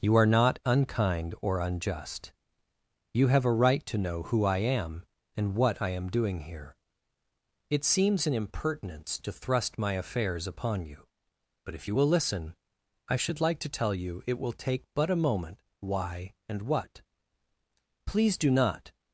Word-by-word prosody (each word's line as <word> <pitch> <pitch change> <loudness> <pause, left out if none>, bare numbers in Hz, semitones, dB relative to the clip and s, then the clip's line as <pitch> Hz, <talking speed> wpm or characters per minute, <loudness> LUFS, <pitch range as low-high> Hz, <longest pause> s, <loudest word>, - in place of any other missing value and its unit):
"You 105 +2 +4
are 115 0 +9
not 115 +3 +5
unkind 105 -10 +1
or 95 -2 0
unjust. 90 0 -5 0.8
You 130 +4 +5
have 135 0 +5
a 120 - +4
right 125 +4 +4
to 110 - -3
know 85 -3 -3
who 110 +4 +1
I 95 -1 +3
am 95 -6 -2 0.3
and 100 -2 -1
what 120 -2 +3
I 95 - -1
am 90 0 -5
doing 105 -5 -1
here. 75 -2 -13 0.9
It 145 -1 +1
seems 195 -2 +4
an 150 - +1
impertinence 100 - -4
to - - -7
thrust 125 -2 -1
my 105 -3 -1
affairs 95 -2 -3
upon 105 -8 -4
you; 75 0 -18 0.6
but - - -9
if - - -10
you 105 - -2
will 140 +4 +4
listen 105 - +1 0.5
I 125 - +1
should 155 +5 -1
like 160 -1 +1
to 150 - -4
tell 110 -7 -1
you 90 -1 -6
it 125 0 0
will 125 -2 -3
take 130 +2 -3
but 150 +3 +2
a 185 - +3
moment 105 - -1 0.2
why 95 -1 -5 0.2
and 105 -2 -5
what" 150 +5 -3 1.0
"Please 215 -1 +2
do 145 -4 +3
not! 125 -10 +2
110 Hz, 170 wpm, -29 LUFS, 90-130 Hz, 1.0 s, are